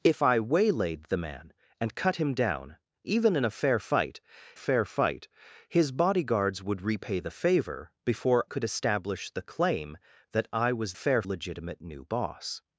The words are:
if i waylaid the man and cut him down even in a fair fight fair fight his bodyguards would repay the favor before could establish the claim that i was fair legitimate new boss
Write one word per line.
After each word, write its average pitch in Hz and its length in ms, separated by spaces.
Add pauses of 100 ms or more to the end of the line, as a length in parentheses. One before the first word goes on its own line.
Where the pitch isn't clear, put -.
if 160 180
i 123 180
waylaid 113 640
the 95 120
man 76 360 (260)
and 113 160
cut 185 200
him 147 180
down 78 440 (260)
even 214 320
in 135 100
a 110 60
fair 127 280
fight 92 400 (360)
fair 123 300
fight 80 420 (420)
his 156 240
bodyguards 117 720
would 95 200
repay 101 380
the 82 100
favor 110 640 (120)
before 123 420
could 120 200
establish 101 680
the 92 120
claim 85 540 (360)
that 113 200
i 117 200
was 110 220
fair 127 280
legitimate 85 580
new 73 240
boss - 560 (180)